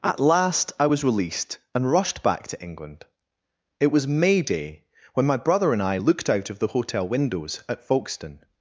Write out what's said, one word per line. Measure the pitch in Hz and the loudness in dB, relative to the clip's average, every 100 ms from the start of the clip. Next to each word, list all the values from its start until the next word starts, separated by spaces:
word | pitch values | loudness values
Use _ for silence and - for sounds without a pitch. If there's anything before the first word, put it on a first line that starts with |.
At | - - | -2 2
last | 143 170 185 175 - - | 4 4 2 -2 -6 0
I | 147 | 2
was | 147 | 2
released | 139 107 87 - - - _ 123 | 2 0 -2 -6 -10 -14 _ -2
and | 127 | 2
rushed | 165 196 - | 2 0 -2
back | 117 87 - | 0 0 -6
to | - | -12
England. | 87 80 76 76 - _ _ _ _ _ _ _ | -10 -12 -14 -16 -20 _ _ _ _ _ _ _
It | 147 | 2
was | 147 135 | 2 2
May | 147 175 196 | 2 2 2
Day | 143 85 76 78 _ _ - | 0 -4 -4 -12 _ _ -6
when | 127 139 | 0 2
my | 131 | 2
brother | 160 196 185 | 2 2 2
and | 110 | 2
I | 98 95 | 0 2
looked | 110 - - | 2 2 0
out | 104 98 | -2 -2
of | 101 | -4
the | 107 | -2
hotel | 123 117 107 92 | 0 -2 -4 -2
windows | 123 139 92 76 - - | -2 -2 -4 -6 -12 -8
at | 120 | -10
Folkestone. | _ 135 104 - 78 71 _ _ | _ 0 0 -12 -12 -16 _ _